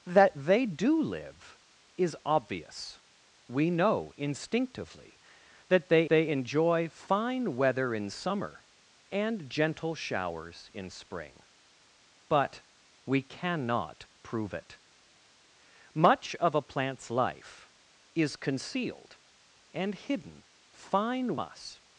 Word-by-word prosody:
That 195 +2 +8
they 190 - +4
do 230 - +2
live - - -6 0.4
is 180 -5 0
obvious; 125 - -2 0.5
we 145 +7 +2
know 180 +5 +2
instinctively 225 - -5 0.5
that 185 -4 +4
they 165 -1 +6
they 160 0 +5
enjoy 160 +5 +2
fine 210 - -1
weather 130 -2 +2
in 100 -2 -4
summer 190 - -5 0.4
and 205 - -2
gentle 155 +4 0
showers 85 - -6
in 95 -4 -10
spring, - - -13 0.9
but - - +2 0.5
we 135 +1 +2
cannot 135 -4 -3
prove 110 -4 -6
it. - - -10 1.2
Much - - +5
of 170 -3 +2
a 150 - +4
plant's 135 -1 -4
life 120 +1 -3 0.4
is 160 -4 +1
concealed 145 - -5 0.6
and 195 +2 -3
hidden 280 +8 -7 0.3
fine 215 - -1
us. 100 -10 -9
160 Hz, 105 wpm, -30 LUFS, 130-195 Hz, 1.2 s, That